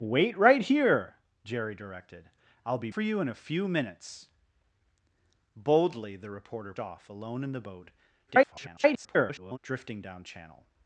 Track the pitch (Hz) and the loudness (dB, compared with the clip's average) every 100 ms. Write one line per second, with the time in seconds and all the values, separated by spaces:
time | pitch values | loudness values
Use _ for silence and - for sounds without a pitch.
0 | 110 127 214 190 220 277 202 285 254 135 | 2 2 2 6 6 8 4 4 6 4
1 | 92 _ _ _ - 120 110 101 101 92 | 0 _ _ _ -6 -4 -4 -6 -12 -12
2 | _ 90 85 _ _ _ 120 127 113 151 | _ -20 -20 _ _ _ -4 -4 -2 -4
3 | 214 214 143 107 - 165 196 170 117 87 | -2 -2 -2 -6 -6 -4 0 -2 -2 -8
4 | - - - _ _ _ _ _ _ _ | -18 -18 -20 _ _ _ _ _ _ _
5 | _ _ _ _ _ 113 104 156 175 120 | _ _ _ _ _ -6 4 4 4 -2
6 | 107 98 104 101 - 113 101 98 104 85 | -10 -12 -12 -12 -12 -12 -10 -10 -10 -10
7 | - 104 110 120 139 131 104 92 87 _ | -16 -14 -8 -8 -6 -8 -10 -16 -18 _
8 | _ _ _ 254 269 - - 85 285 294 | _ _ _ 4 4 -2 -18 0 2 2
9 | - 160 113 139 92 123 - 131 - 107 | 0 2 2 -2 -12 -12 -6 -6 -6 -10
10 | 95 92 87 92 82 67 _ _ | -10 -14 -16 -18 -18 -20 _ _